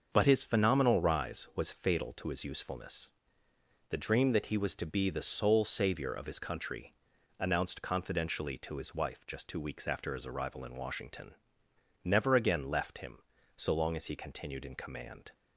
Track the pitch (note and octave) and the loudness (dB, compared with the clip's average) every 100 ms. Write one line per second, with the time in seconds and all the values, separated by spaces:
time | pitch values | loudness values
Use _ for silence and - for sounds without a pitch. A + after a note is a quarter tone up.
0 | _ G#2+ C3 C3+ - A2 G#2+ C3+ C3 G2+ | _ 6 8 6 4 4 6 6 6 6
1 | E2+ D#2 B1 - - - E2 - F#2+ E2 | 4 2 0 -6 -6 -4 -4 0 0 0
2 | B1 - - C#2 C#2+ C2+ - C2 - - | -2 -6 -6 -4 -6 -8 -8 -8 -6 -8
3 | - _ _ _ _ _ _ _ _ - | -8 _ _ _ _ _ _ _ _ -6
4 | - A2+ C3+ A2 - G#2+ G2 - E2+ G2 | 2 4 6 4 2 0 0 -2 -2 2
5 | G2 D2+ - - G#2+ A2 G#2 - G2 F2 | 2 0 -2 2 4 4 4 0 0 0
6 | C2+ G1+ D2 - - F2 - A#1 A1+ _ | -4 -4 -6 -8 -6 -6 -6 -8 -12 _
7 | _ _ _ _ F#2 F2 F#2 - - F#2 | _ _ _ _ 0 2 0 -4 -2 -4
8 | - E2 E2 - D2 C2 - D2 - D#2+ | 0 -2 -2 -4 -4 -6 -6 -6 -6 -2
9 | C#2+ B1 - D#2 - E2+ D2+ C#2 - C#2 | -2 -4 -12 -12 -6 -6 -6 -6 -4 -4
10 | D2 C2+ C2 C2 C2 C2 B1+ B1+ F#2 - | -4 -6 -6 -4 -6 -6 -10 -8 -6 -8
11 | - - G1+ - _ _ _ _ _ _ | -8 -12 -14 -18 _ _ _ _ _ _
12 | F#2 G2+ C3+ C3 G#2+ D#2+ C2+ D2+ - - | 2 4 6 4 4 2 0 -2 -2 -12
13 | B1 A1+ _ _ _ - - D#2+ D#2+ D#2+ | -14 -14 _ _ _ -6 0 2 0 -2
14 | - - E2 - D2+ C#2 C2 B1+ - B1 | -4 -6 -8 -8 -8 -8 -8 -10 -10 -10
15 | A1+ - - _ _ | -12 -14 -18 _ _